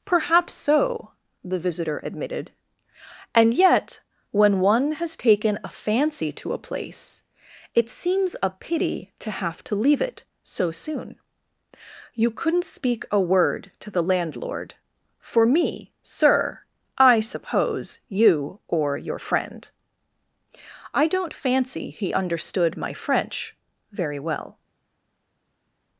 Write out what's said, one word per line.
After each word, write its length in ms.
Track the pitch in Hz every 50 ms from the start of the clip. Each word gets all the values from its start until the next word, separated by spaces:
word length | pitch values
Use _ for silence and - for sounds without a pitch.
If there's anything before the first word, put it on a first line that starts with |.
| _
"Perhaps 480 | - 370 330 - - 330 349 339 - -
so," 580 | - - - 302 285 - - - - - - _ _ _ _ _ _ -
the 160 | 180 180 180
visitor 400 | 156 185 170 175 165 156 151 - -
admitted, 480 | - - 151 147 - - 139 156 - _ _ _ _ _ _ _ _ _ - - - - - - _ _
"and 180 | 226 226 226 233
yet 480 | 285 381 359 269 214 - - - - _ _ _ _ _ _
when 280 | - 202 208 208 202 190
one 340 | 185 196 208 214 269 302 311
has 220 | - 339 320 -
taken 440 | - - 247 208 214 - 208 208 - -
a 60 | -
fancy 600 | - - - 208 214 240 294 311 - - 165 151
to 220 | 143 - - - -
a 60 | -
place, 640 | - - - - - - 180 - - - - - _ _ _ _ _ - - - - _ _
it 120 | 233 226
seems 480 | 233 - - - 349 370 392 392 359 - -
a 80 | - 185
pity 600 | - _ - - 339 302 190 160 151 - - _ _ _
to 100 | - 220
have 340 | 196 - 202 170 160 - -
to 100 | - 220
leave 260 | 196 220 285 294 214
it 220 | - - - - _ _ _ _
so 300 | _ - - - 190 170
soon. 480 | 160 - - 311 311 233 - - - _ _ _ _ _ _ _ _ _ _ _ - _ - - - - - - _
You 160 | 226 220 240
couldn't 340 | 226 - - 320 320 359 349
speak 400 | - - - - 247 240 226 - -
a 80 | - 202
word 520 | 185 170 190 185 170 147 147 - - - _ _
to 100 | - 208
the 120 | - 175 165
landlord 720 | 180 185 180 170 165 - 120 - - - 85 90 - - _ _ _ _ _ _ _ _ _
for 260 | _ - - 226 226
me, 480 | 233 262 349 320 190 - - - _ _ _
sir, 600 | _ - - - 302 285 185 - - - - - _ _ _ _ _ _ _
I 220 | - 262 254 240 220
suppose 800 | 220 - - - - - - 202 170 - - 139 123 - - - _ _
you 500 | 202 190 226 214 170 147 139 - 190 - _
or 300 | - 180 160 151 147 139
your 220 | 139 156 160 147 -
friend. 500 | - - - 156 - - - - - - _ _ _ _ _ _ _ _ _ _ _ _ _ _ _ _ _ - - - - - - - -
I 120 | 262 302
don't 260 | 320 359 370 381 311 -
fancy 580 | - - 254 247 262 254 - - 165 - 160
he 200 | 156 - 214 175
understood 640 | - - 190 175 170 165 - - - 190 175 165 -
my 160 | 160 151 -
French 640 | - - - - 269 - - - - - - - _ _ _ _ _ _ _ _
very 280 | 208 196 170 147 147 143
well." 380 | 139 165 151 - - - - _ _ _ _ _ _ _ _ _ _ _ _ _ _ _ _ _ _ _ _ _ _ _ _ _ _ _ _